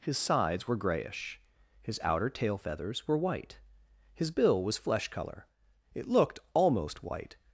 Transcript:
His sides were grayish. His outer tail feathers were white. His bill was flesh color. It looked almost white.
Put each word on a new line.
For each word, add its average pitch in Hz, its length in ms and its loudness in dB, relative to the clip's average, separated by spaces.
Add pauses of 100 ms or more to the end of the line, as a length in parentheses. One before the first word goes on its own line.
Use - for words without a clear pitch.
His 143 160 -2
sides 95 500 2
were 120 80 2
grayish. 92 640 -2 (400)
His 110 240 -6
outer 85 260 2
tail 104 280 -2
feathers 87 500 -6
were 151 120 2
white. 160 420 -4 (540)
His 160 180 -4
bill 156 340 4
was 104 140 0
flesh - 320 -2
color. - 400 -8 (460)
It - 160 -8
looked 226 320 2 (120)
almost 131 500 2
white. - 340 -8 (160)